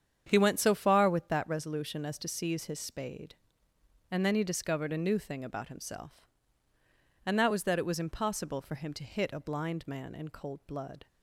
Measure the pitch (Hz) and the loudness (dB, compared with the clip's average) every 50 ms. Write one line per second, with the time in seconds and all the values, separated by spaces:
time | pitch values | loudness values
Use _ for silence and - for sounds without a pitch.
0 | _ _ _ _ _ - - 202 196 208 190 - - 220 202 - - 196 196 202 | _ _ _ _ _ 4 6 6 8 6 4 4 4 4 4 4 6 6 8 8
1 | 202 190 175 170 - - 165 151 - - 160 156 - 156 151 151 147 - - 156 | 8 6 4 2 0 0 0 0 0 -2 -4 -4 -4 -4 -4 -4 -4 -4 -6 -6
2 | 147 147 151 - - 165 - - 170 165 165 160 - - 151 - - - _ 143 | -6 -6 -6 -6 -8 -8 -6 -4 -2 -2 -2 -2 -4 -6 -8 -8 -8 -10 _ -8
3 | 135 123 - - - - - _ _ _ _ _ _ _ _ _ _ _ _ _ | -8 -8 -8 -10 -14 -16 -18 _ _ _ _ _ _ _ _ _ _ _ _ _
4 | _ _ 185 180 190 196 208 214 208 180 170 - - - 160 147 151 151 156 160 | _ _ 0 2 2 4 4 2 2 2 -2 -2 0 0 0 0 0 0 0 0
5 | 165 185 214 202 - - 147 135 131 123 - 107 120 - 131 - - - 104 - | 2 2 2 0 0 -4 -8 -6 -6 -6 -6 -6 -6 -8 -12 -12 -10 -10 -10 -10
6 | - 143 - - _ _ _ _ _ _ _ _ _ _ _ _ _ _ _ _ | -12 -14 -16 -20 _ _ _ _ _ _ _ _ _ _ _ _ _ _ _ _
7 | _ _ _ _ _ 180 202 214 226 226 208 196 - 196 175 175 147 175 170 156 | _ _ _ _ _ 0 4 4 4 4 4 2 2 2 2 2 2 0 0 0
8 | 165 160 - - 220 214 208 - 175 147 143 135 - - 156 139 156 151 147 - | -2 -4 -2 -2 -2 -2 -2 -2 -6 -4 -4 -6 -4 -6 -8 -6 -6 -8 -8 -8
9 | 147 120 - 208 196 - - 151 - - 147 147 156 165 170 165 - - 139 135 | -12 -8 -2 -2 -2 -2 -2 -6 -4 -4 -2 -2 -2 -2 -4 -4 -6 -6 -8 -8
10 | 131 - - - 156 151 - - - 143 139 147 _ - 143 143 135 135 135 143 | -8 -10 -10 -10 -10 -10 -10 -10 -8 -8 -10 -10 _ -8 -8 -8 -8 -8 -12 -16
11 | - _ _ _ | -18 _ _ _